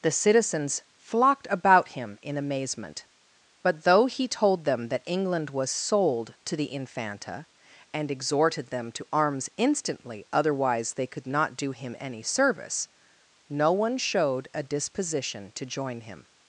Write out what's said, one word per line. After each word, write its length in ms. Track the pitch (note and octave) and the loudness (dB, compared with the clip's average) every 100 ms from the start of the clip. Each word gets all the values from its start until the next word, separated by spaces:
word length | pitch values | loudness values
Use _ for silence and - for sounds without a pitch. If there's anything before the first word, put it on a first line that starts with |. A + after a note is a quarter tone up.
The 100 | E3 | 0
citizens 680 | - G#3 A3+ G#3+ D#3 C#3+ - _ | 2 6 6 4 -2 -4 -6 _
flocked 520 | _ - A3+ C4 C#4 - | _ -4 4 4 2 -2
about 380 | G3 G3 F#3 - | 0 8 8 6
him 320 | C#3+ A2+ G#2 | -8 -8 -10
in 160 | C#3+ C#3+ | -6 -4
amazement; 680 | C#3+ C#3 C3+ - F#2 D2 - _ _ _ _ _ | -2 -4 -4 -8 -10 -14 -20 _ _ _ _ _
but 220 | F#3 D#3+ | 0 2
though 220 | F3+ F#3 B3+ | 6 6 6
he 240 | - B3+ | 0 -6
told 340 | - G3+ F#3 | 2 2 4
them 240 | D3 A#2+ A#2 | 0 -2 -2
that 160 | B2+ - | -4 -2
England 440 | F3+ F#3+ F3 D3 | -2 0 -2 -2
was 200 | C3+ C3 | -4 -4
sold 680 | - - G#3 F3+ A#2 A2+ - - | -4 0 2 2 0 -6 -12 -8
to 100 | D#3 | -4
the 160 | D3 | -4
infanta, 760 | C#3 C3 - A2 G2+ - G2 D#3 _ _ - _ | -6 -8 -8 -8 -8 -12 -12 -14 _ _ -20 _
and 180 | D#3 D3 | -6 -4
exhorted 580 | C3+ C3 C#3+ D#3+ D#3+ B2 | -4 0 4 4 2 -6
them 260 | B2 A#2 | -8 -8
to 120 | - - | -10 -2
arms 380 | D3+ D3+ C3+ - - | 2 2 0 -6 0
instantly 680 | B3+ D4 - D3 A#2+ G#2+ - | 2 2 -2 -6 -10 -12 -2
otherwise 600 | D3 D3+ C#3 C3+ A#2 A#2 | 2 2 2 2 0 -2
they 140 | - B2+ | -6 -6
could 200 | D3+ C3 | -6 -4
not 300 | C#3+ D#3 B2+ | -2 -2 -2
do 140 | C#3 | -6
him 260 | C3 B2+ - | -6 -10 -10
any 220 | C3+ A2+ | -12 -10
service, 680 | A2+ - C4+ F#3 - - - _ _ _ _ _ _ | -6 0 0 0 -6 -8 -8 _ _ _ _ _ _
no 240 | D3 D3+ | 2 2
one 240 | F#3 A3+ B3+ | 2 0 -2
showed 500 | - G3+ D3 C3 C3 | -2 0 0 0 -4
a 100 | D#3+ | -8
disposition 880 | C#3 D3 - - F3+ D#3 - A2 G2 | -4 -4 -4 -6 -4 -4 -4 -10 -12
to 140 | - C3 | -12 -10
join 340 | C#3 C3+ A#2 | -6 -6 -8
him. 300 | A2 E2 - _ | -12 -18 -20 _